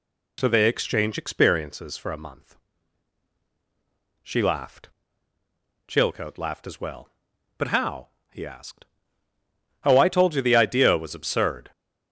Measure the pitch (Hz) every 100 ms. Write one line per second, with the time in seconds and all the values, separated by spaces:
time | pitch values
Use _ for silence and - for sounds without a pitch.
0 | _ _ _ - 127 110 110 - - 113
1 | 107 - - - 123 85 76 - 78 -
2 | 95 78 76 64 _ _ _ _ _ _
3 | _ _ _ _ _ _ _ _ _ _
4 | _ _ - 123 98 76 64 - - _
5 | _ _ _ _ _ _ _ _ _ 143
6 | 104 - 78 - 80 78 95 - 85 65
7 | - _ _ _ _ _ 127 220 220 69
8 | - _ _ - 76 64 - - - _
9 | _ _ _ _ _ _ _ _ 147 131
10 | 170 185 180 147 123 117 110 127 123 85
11 | 80 82 - 117 98 64 - _ _ _
12 | _